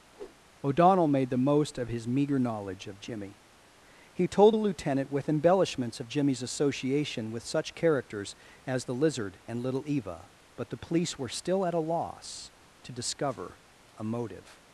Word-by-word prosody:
O'Donnell 170 +4 +6
made 135 -2 +2
the 130 - -1
most 145 +2 +3
of 125 -2 -4
his 115 0 -6
meager 140 +3 +1
knowledge 105 -6 -3
of 100 -2 -14
Jimmy. 100 -1 -11 0.7
He 180 -1 0
told 210 +5 +8
the 220 - +2
lieutenant 145 -10 -1
with 140 +1 -3
embellishments 155 -7 +3
of 135 - -9
Jimmy's 140 0 0
association 130 -2 -1
with 115 0 -8
such 155 -1 -3
characters 120 - -1 0.3
as 130 -2 -3
the 130 - -6
Lizard 120 - -1
and 115 +1 -5
Little 130 +1 -3
Eva; 145 -2 -5 0.3
but - - -9
the - - -8
police 165 -2 -2
were 130 -3 -6
still 185 - -1
at 170 - -1
a 170 - +1
loss 165 +1 -6 0.3
to - - -14
discover - - -5 0.4
a - - -11
motive. 110 -3 -8
135 Hz, 165 wpm, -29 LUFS, 120-155 Hz, 0.7 s, told